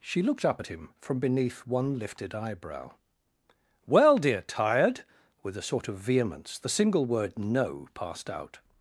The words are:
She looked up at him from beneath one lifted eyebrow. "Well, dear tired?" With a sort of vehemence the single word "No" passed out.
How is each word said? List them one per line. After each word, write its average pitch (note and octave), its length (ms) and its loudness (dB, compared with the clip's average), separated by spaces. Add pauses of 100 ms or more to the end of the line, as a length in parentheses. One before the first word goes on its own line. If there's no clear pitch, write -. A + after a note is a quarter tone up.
She - 200 -2
looked C4+ 200 0
up D3 200 0
at - 80 -10
him E2 240 -12 (100)
from C3 180 -4
beneath B2+ 480 0
one B2+ 320 -2
lifted G2+ 360 -8
eyebrow. F2 600 -10 (920)
"Well, B3+ 320 8
dear C3+ 240 2
tired?" B2+ 640 2 (380)
With G2 140 -6
a G2+ 60 -8
sort - 260 -4
of G2+ 80 -6
vehemence G2+ 640 -2
the - 100 -8
single G3 380 2
word A2 320 -2
"No" G2+ 560 -2
passed - 340 -10
out. D#2 300 -10 (220)